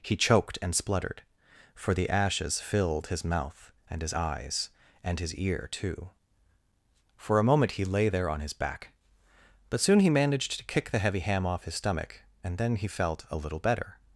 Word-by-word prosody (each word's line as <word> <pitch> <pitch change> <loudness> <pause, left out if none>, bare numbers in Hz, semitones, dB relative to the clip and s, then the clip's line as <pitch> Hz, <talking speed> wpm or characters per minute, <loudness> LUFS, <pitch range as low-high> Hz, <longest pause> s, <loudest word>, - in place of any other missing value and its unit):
He - - -1
choked - - +4
and 90 -1 -2
spluttered; - - -1 0.5
for - - 0
the 90 -1 0
ashes 100 -1 +1
filled 85 -7 -1
his 85 -4 -4
mouth 85 -2 -4 0.2
and 80 - -7
his 80 0 -3
eyes, 80 -4 -2 0.3
and 90 -1 -3
his 85 -3 -5
ear, 95 -1 -3
too. 90 +1 -6 1.1
For 105 0 +2
a - - +5
moment 145 +5 +5
he 100 - -2
lay 100 +3 +2
there 90 -3 0
on 75 -1 -3
his 75 0 -6
back; 75 - -6 0.8
but - - -1
soon 200 +1 +8
he 190 -3 +7
managed 140 -2 +3
to 125 - -11
kick 155 - -2
the 115 - +2
heavy 100 -2 +1
ham 95 -2 0
off 90 0 -3
his 80 - -7
stomach - - -3 0.2
and 90 -1 -5
then 115 +2 0
he 105 +1 -4
felt 80 -3 -3
a - - -6
little 75 0 -6
better. - - -1
90 Hz, 190 wpm, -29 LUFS, 85-105 Hz, 1.1 s, soon